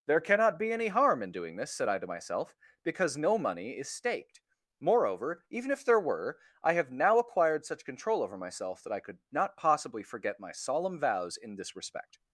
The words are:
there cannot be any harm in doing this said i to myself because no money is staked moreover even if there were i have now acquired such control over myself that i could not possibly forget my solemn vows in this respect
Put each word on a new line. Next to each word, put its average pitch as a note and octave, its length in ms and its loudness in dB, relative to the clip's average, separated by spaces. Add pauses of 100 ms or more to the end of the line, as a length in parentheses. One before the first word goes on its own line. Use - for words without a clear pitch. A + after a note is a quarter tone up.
there D#3 140 4
cannot G3+ 360 4
be A3 140 -2
any A3+ 160 -2
harm G#3 340 4
in F#2+ 100 -6
doing E2+ 260 -6
this B2+ 140 -6
said B2 180 -2
i G2 100 2
to F2+ 80 -4
myself F2+ 500 -6 (280)
because D#3+ 340 -2
no F#3+ 200 2
money G#2 400 -4
is C#3 120 -10
staked - 520 -8 (380)
moreover D3 720 2
even B3 200 -6
if C4+ 140 -2
there A#3 160 6
were A#2 400 -2 (220)
i E3 120 4
have D3+ 180 0
now F3 260 6
acquired D#3+ 480 2
such - 180 -8
control F#3+ 380 -2
over G2 160 -4
myself F#2 460 -8
that G#2+ 100 -6
i G2 60 -2
could F#2 180 -14 (140)
not F#3 260 -2
possibly D3 460 0
forget G#2 360 -6
my F#2 120 -12
solemn E3+ 480 -4
vows F#2+ 360 0
in G#2+ 200 -12
this F#2+ 200 -10
respect - 440 -12 (140)